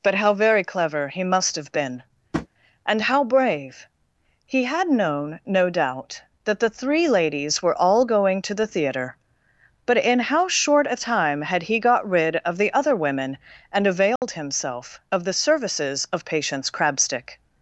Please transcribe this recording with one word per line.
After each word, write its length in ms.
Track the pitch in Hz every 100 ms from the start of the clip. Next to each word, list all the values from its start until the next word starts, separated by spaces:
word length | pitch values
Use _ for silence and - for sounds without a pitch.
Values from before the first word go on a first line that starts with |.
But 120 | 202
how 180 | 196 208
very 300 | 202 220 214
clever 460 | 180 185 165 151 143
he 140 | 185
must 320 | 185 185 180
have 160 | 170 143
been, 300 | 156 139 127 _ _ _ - - _ _ _ -
and 160 | 214
how 220 | 208 269
brave! 640 | 247 262 254 151 135 - - _ _ _ _ _ _
He 180 | 262
had 240 | 247 320 370
known, 500 | 247 175 143 147 160
no 240 | - 190 180
doubt, 540 | 170 139 131 - - _ _ -
that 140 | 202
the 100 | 220
three 400 | - 254 302 339
ladies 520 | 202 160 143 147 -
were 120 | 175
all 320 | - 180 220 254
going 340 | 214 196 190
to 140 | -
the 120 | 202 220
theatre; 520 | 185 143 131 127 - _ _ _ _ _ _
but 140 | - 240
in 220 | 240 247
how 280 | 233 302 370
short 380 | - - 294 285
a 80 | 247
time 460 | 240 226 156 147
had 220 | 147 180
he 180 | 170 220
got 280 | 233 240 208
rid 280 | 180 160 160
of 200 | 175 175
the 160 | 208
other 220 | 262 294
women 420 | 226 147 135 135 139 - - _
and 120 | 202
availed 460 | 202 180 196 247 240
himself 680 | 170 143 - 143 123 - - _
of 140 | 190
the 80 | 175
services 760 | 180 - 311 220 - 143 139 -
of 120 | 175
Patience 460 | - 156 139 139 -
Crabstick! 680 | - 156 139 - 127 - - _ _